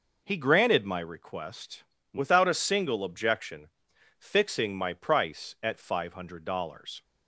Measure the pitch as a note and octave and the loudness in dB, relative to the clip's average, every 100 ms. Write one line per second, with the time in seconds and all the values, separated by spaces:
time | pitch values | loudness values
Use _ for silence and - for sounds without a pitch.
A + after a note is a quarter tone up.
0 | _ _ - G3 C3 E3 A#3+ D#3 G2 F2+ | _ _ -6 -2 4 6 6 4 2 -6
1 | E2+ D#2+ - F2 D#2+ - - - _ _ | -6 -12 -10 -10 -10 -12 -16 -18 _ _
2 | _ - C#3 F3+ F3+ E3 - G3+ E3+ A2 | _ -6 4 6 6 2 0 0 0 -2
3 | F#2+ F2 A2 A2 - D2+ D2+ _ _ _ | -4 -2 0 0 -4 -14 -18 _ _ _
4 | _ _ - - G3+ - G#2+ F#2+ F#2 F2 | _ _ -2 0 0 -2 -2 -2 -4 -6
5 | - D3 E2+ D#2+ - - A2+ - - F#2 | 0 2 0 -6 -18 -6 -6 -6 -4 -4
6 | F2 F#2 F2 F2 D#2+ F#2 E2 C2 - - | -4 -10 -14 -10 -6 -4 -6 -10 -16 -16
7 | _ _ | _ _